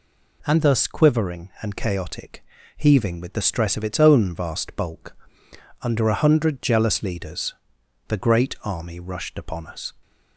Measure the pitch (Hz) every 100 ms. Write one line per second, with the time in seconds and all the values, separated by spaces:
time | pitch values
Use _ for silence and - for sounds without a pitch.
0 | _ _ _ _ - 160 147 127 - -
1 | 151 120 95 87 85 - 104 - 113 98
2 | 90 - - - - _ - - 147 139
3 | 98 85 87 - - - 107 - 104 -
4 | 156 139 95 85 85 82 - - 87 80
5 | - - - _ _ - - - 120 113
6 | 110 104 151 151 160 139 - 113 113 -
7 | 101 85 80 78 - - _ _ _ _
8 | _ 104 120 113 131 - 107 87 85 87
9 | 90 90 - - - 82 80 - - -
10 | _ _ _